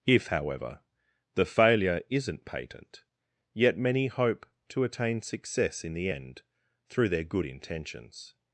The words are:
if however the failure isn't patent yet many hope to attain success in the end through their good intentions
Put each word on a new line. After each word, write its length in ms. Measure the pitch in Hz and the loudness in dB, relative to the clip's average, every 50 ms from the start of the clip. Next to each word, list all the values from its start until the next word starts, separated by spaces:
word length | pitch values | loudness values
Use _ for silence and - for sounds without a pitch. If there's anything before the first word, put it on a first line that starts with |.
| _ | _
if 220 | - 131 110 - | 6 6 6 4
however 560 | - - 78 73 73 69 64 62 60 - - _ _ _ _ _ _ _ _ _ _ _ | 2 -2 -2 -2 -4 -6 -6 -8 -10 -10 -14 _ _ _ _ _ _ _ _ _ _ _
the 100 | - 92 | 0 0
failure 560 | - - - 113 113 117 107 95 90 87 85 - _ | 2 6 6 6 6 6 6 4 2 0 -2 -2 _
isn't 360 | 127 143 131 107 80 - _ | -4 -2 -2 -4 -8 -8 _
patent 580 | - - 65 62 - - - - _ - - _ _ _ _ _ _ _ _ _ _ | -10 -10 -10 -10 -10 -16 -20 -20 _ -20 -20 _ _ _ _ _ _ _ _ _ _
yet 240 | _ 110 120 123 - | _ 2 4 4 4
many 300 | 90 127 127 127 131 135 | 2 -2 0 2 0 0
hope 400 | 127 - - 123 117 107 - - _ _ _ _ _ | -2 0 0 0 0 0 -2 -8 _ _ _ _ _
to 140 | - 135 | -2 -2
attain 380 | 127 117 - - 120 117 117 110 | -2 -2 -2 -2 -2 -2 -2 -2
success 640 | - - - - - - - 127 107 82 - - | -4 -6 -10 -10 -10 -6 0 0 0 0 0 -6
in 100 | - 82 | -8 -6
the 160 | 80 85 90 | -6 -4 -2
end 360 | 95 87 69 65 64 65 - _ _ _ _ _ _ _ _ _ _ | -2 -4 -4 -8 -14 -16 -18 _ _ _ _ _ _ _ _ _ _
through 200 | - - 120 98 | 0 2 2 2
their 160 | 87 82 82 | 2 0 -2
good 220 | 80 - 98 85 | -2 -2 -2 -2
intentions 920 | 67 65 69 - - 85 80 73 - - 62 58 57 - - - - _ _ _ _ | -2 -8 -14 -10 -8 -8 -8 -8 -10 -14 -14 -16 -18 -20 -20 -20 -20 _ _ _ _